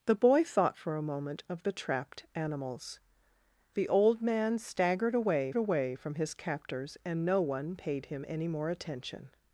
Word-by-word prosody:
The 225 - +7
boy 255 +8 +8
thought 205 - +2
for 160 -2 -4
a 155 0 -3
moment 145 +1 -5
of 180 -2 -7
the 200 - 0
trapped 135 -7 -4
animals. 145 -6 -5 0.8
The 195 - +1
old 220 +4 +6
man 225 -1 +1
staggered 200 0 +1
away 175 - +2
away 160 - +1
from 150 +3 -8
his 155 -2 -2
captors 145 -3 -6
and 165 -2 -2
no 190 +2 +4
one 150 +2 -2
paid 140 -6 -4
him 145 -2 -8
any 160 +1 -3
more 155 -1 -2
attention. 150 -6 -7
165 Hz, 170 wpm, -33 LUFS, 145-200 Hz, 0.8 s, boy